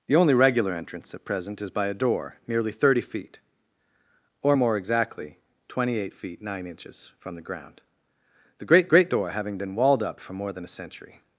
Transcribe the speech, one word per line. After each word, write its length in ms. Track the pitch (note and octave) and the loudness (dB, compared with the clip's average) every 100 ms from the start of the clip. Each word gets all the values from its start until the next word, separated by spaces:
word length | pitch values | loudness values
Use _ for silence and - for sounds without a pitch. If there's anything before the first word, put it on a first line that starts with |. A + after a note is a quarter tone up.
| - | 4
The 80 | |
only 180 | D3+ E3+ | 4 6
regular 400 | B2+ C3 A#2+ G2 | 6 4 4 -2
entrance 400 | E2+ D#2 F2 - | -4 -8 -14 -14
at 120 | G2 | -16
present 360 | - G2+ F2+ G#2 | -6 -6 -4 -8
is 80 | G2+ | -6
by 180 | G#2+ G2+ | -4 -4
a 60 | |
door, 440 | G2+ B2+ G2 C#2 - - | -2 0 0 -4 -14 -4
nearly 240 | A#2 A2 | -2 -2
thirty 300 | - C#3+ B2 | 2 2 2
feet 380 | - G#2+ - - _ _ _ _ _ _ _ _ _ _ | -2 -10 -12 -20 _ _ _ _ _ _ _ _ _ _
(or 160 | C#3+ C#3+ | 2 4
more 220 | A#2+ G#2+ | 2 0
exactly 640 | F#2 A#2 A2 - D2+ _ _ _ - | 0 0 0 -6 -14 _ _ _ -10
twenty 300 | - B2 A#2 | -4 -2 -2
eight 160 | G2 | -4
feet 280 | - G2 F2 | -8 -12 -10
nine 240 | G#2 G2 F2+ | -10 -8 -10
inches) 460 | E2+ - - - _ | -12 -18 -18 -20 _
from 180 | F#2 E2+ | -14 -12
the 100 | E2 | -10
ground, 360 | E2+ C#2+ - _ _ _ _ _ _ _ _ | -12 -12 -20 _ _ _ _ _ _ _ _
the 60 | G#2 | 6
great 220 | F3 E3+ | 6 8
great 220 | E3+ F3+ | 4 6
door 220 | A2+ F2+ | 0 0
having 260 | G2 G#2 F#2+ | -4 -6 -6
been 200 | G2 G2+ | -6 0
walled 260 | C3+ C3+ | 4 4
up 180 | G2 - | 0 -6
for 140 | - | -12
more 180 | F#2+ G2+ | -6 -6
than 140 | F#2 F2 | -8 -12
a 100 | - | -12
century. 460 | E2+ - - - _ | -14 -14 -20 -20 _